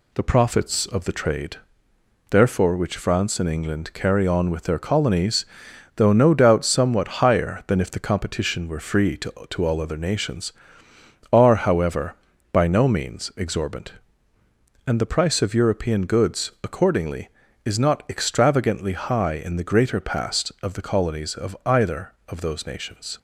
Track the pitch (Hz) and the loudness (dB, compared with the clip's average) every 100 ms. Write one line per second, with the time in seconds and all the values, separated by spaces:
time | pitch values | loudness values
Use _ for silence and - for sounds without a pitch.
0 | _ - - 127 117 104 - - - 95 | _ -8 0 2 2 0 -2 -6 -4 -4
1 | - - - 71 69 - _ _ _ _ | -4 -4 -4 -4 -8 -14 _ _ _ _
2 | _ _ _ 101 123 - 90 90 82 - | _ _ _ 4 4 4 0 0 -4 -4
3 | - 90 101 - 87 80 80 78 80 - | 0 0 0 -2 -2 -2 -4 -6 -10 -4
4 | 95 98 92 87 90 82 - 82 - 147 | 0 2 2 2 0 -2 -4 -4 0 0
5 | 143 87 95 - - - - - - - | 2 2 0 -2 -6 -20 -20 -20 -18 2
6 | 104 104 151 151 120 110 - - 127 113 | 4 6 6 6 6 6 2 0 0 0
7 | 87 - 127 104 - 95 - 95 90 - | -4 0 2 2 -2 -10 -2 0 0 -4
8 | - 101 - - 104 - 82 78 - 101 | -2 -2 -2 -4 -4 -4 -6 -8 -2 2
9 | 98 - - - - - 85 80 78 78 | 2 -2 -10 -14 -12 -2 -2 -2 -4 -6
10 | 85 107 - 73 - _ - - - - | -4 -4 -6 -8 -12 _ -20 -20 -20 -20
11 | - _ _ 113 123 107 104 87 87 82 | -20 _ _ 6 8 6 2 2 0 -2
12 | 78 - _ _ _ 92 85 95 135 95 | -8 -12 _ _ _ 2 4 4 4 2
13 | 67 55 - - 87 85 73 64 - - | -4 -10 -14 -8 -6 -4 -4 -8 -14 -20
14 | _ _ _ _ _ _ _ _ - 117 | _ _ _ _ _ _ _ _ -4 -2
15 | 110 - 170 - 104 113 117 104 120 107 | 0 0 0 0 0 2 2 0 -2 -2
16 | 90 110 98 - - _ - - 185 131 | 0 2 2 -2 -12 _ -12 0 0 0
17 | 80 67 - _ _ _ 117 104 143 143 | -4 -8 -12 _ _ _ -6 0 0 -2
18 | - - - - 127 139 117 98 98 90 | -6 -6 -4 2 4 4 0 -2 -4 -6
19 | - 120 87 78 87 87 85 104 127 101 | -4 -2 -2 -4 -6 -6 2 2 2 -2
20 | - 76 - - - - 98 92 - 101 | -4 -6 -4 -6 -6 -8 -8 -8 -2 0
21 | 87 76 78 - 92 95 - 127 98 76 | 0 -4 -8 -8 -10 -6 0 2 2 -2
22 | - _ - 87 85 76 - 65 - - | -10 _ -14 -6 -6 -6 -8 -10 -12 -14
23 | - - | -14 -14